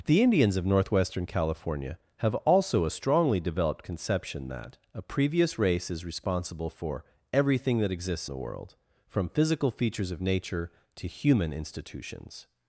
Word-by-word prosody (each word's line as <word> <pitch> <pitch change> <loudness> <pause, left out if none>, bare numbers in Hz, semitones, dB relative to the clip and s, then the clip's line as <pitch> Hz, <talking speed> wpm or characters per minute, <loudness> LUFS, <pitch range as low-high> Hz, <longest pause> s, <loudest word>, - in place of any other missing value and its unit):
The 165 +9 +6
Indians 140 - +5
of 95 - -2
northwestern 95 -2 +2
California 80 -4 -3 0.2
have 110 - +1
also 190 +1 +4
a - - -2
strongly 140 - +3
developed 85 -3 -2
conception 70 -2 -4
that 65 -1 -11 0.2
a - - -8
previous 165 +2 +1
race 90 -3 +1
is 85 -1 -6
responsible 85 -1 -4
for - - -7 0.3
everything 135 -3 +3
that 105 -3 +1
exists 90 -2 -4
the 70 - -8
world, 65 - -9 0.3
from 95 -4 -2
physical 155 -3 +2
features 110 -5 -2
of 90 - -9
nature 90 -2 -2 0.2
to - - -8
human 115 - +2
institutions. 75 +1 -10
95 Hz, 145 wpm, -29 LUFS, 85-135 Hz, 0.3 s, The